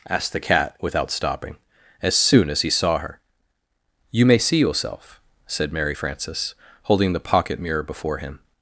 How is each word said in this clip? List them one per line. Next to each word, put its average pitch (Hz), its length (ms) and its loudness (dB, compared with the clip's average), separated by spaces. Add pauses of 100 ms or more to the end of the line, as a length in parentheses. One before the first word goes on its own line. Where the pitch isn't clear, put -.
asked - 240 -4
the 95 60 -2
cat 80 420 0
without 78 300 -2
stopping, - 460 -6 (460)
as 92 140 0
soon 101 340 6
as 73 120 -2
he 76 80 -2
saw 82 280 0
her. - 220 -10 (880)
"You 117 160 4
may 120 120 8
see 160 200 0
yourself," - 600 -2 (260)
said 76 260 -4
Mary 73 220 -2
Frances, - 640 -8 (280)
holding 95 300 2
the 87 60 -2
pocket 82 400 0
mirror 80 240 -4
before 76 340 -6
him. 69 220 -10 (240)